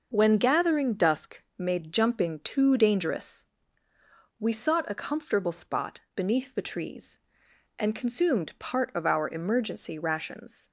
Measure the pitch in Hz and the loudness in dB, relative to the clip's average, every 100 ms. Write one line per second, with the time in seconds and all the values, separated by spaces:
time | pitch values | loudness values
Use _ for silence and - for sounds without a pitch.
0 | _ 202 214 214 233 311 349 302 269 214 | _ 4 6 6 4 4 2 2 0 2
1 | 165 156 - - _ - 180 175 156 220 | 2 2 -4 -18 _ -6 -2 -2 -2 2
2 | 226 233 170 156 - - 269 254 214 196 | 2 2 -2 -2 -4 2 4 6 4 4
3 | 170 - - - - _ _ _ _ _ | 0 -4 -6 -10 -12 _ _ _ _ _
4 | _ _ _ _ 220 226 - 330 - - | _ _ _ _ -2 0 2 0 -2 -8
5 | - 311 - 202 175 160 - 139 139 - | -4 -6 0 0 0 -6 -4 -4 -4 -12
6 | _ - 185 254 262 - - 170 156 - | _ -4 0 0 -2 -8 -6 -6 -8 -8
7 | - - _ _ _ _ _ - 214 220 | -12 -14 _ _ _ _ _ -2 -2 0
8 | 240 - 349 233 156 - - 254 254 170 | -4 0 2 2 -2 -10 -6 -4 -2 0
9 | 160 160 151 165 175 240 214 - - 160 | 2 2 0 -4 0 0 0 -6 -8 -4
10 | 165 156 - - - - - | -4 -4 -6 -12 -16 -20 -20